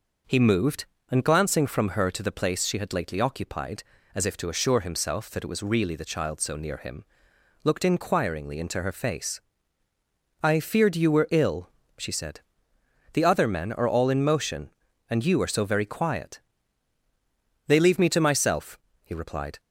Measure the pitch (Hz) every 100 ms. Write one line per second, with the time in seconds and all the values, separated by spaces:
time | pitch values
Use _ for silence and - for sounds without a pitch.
0 | _ _ _ 131 120 92 127 - - _
1 | _ 127 123 165 196 175 139 - 104 107
2 | 92 - 101 - 98 90 - 98 101 92
3 | 80 90 127 - 101 - 67 104 - _
4 | _ 101 95 - 87 82 131 123 87 80
5 | - 82 - 95 - 87 101 113 95 78
6 | 78 - 78 76 - 76 76 69 - 69
7 | - _ _ _ _ _ 151 151 185 175
8 | - 180 107 78 71 73 85 95 92 -
9 | 127 80 - - _ _ _ _ _ _
10 | _ _ _ _ 156 160 - 220 208 165
11 | 160 151 156 165 120 80 95 _ _ _
12 | - - 76 - _ _ _ _ _ _
13 | - - 165 196 135 87 92 - 120 123
14 | 127 135 143 156 - 73 76 _ _ _
15 | _ 117 139 165 87 - 101 104 104 -
16 | 165 101 - - _ _ _ _ _ _
17 | _ _ _ _ _ _ - 151 180 180
18 | 175 175 156 139 - 78 - - _ _
19 | _ 80 80 78 71 - _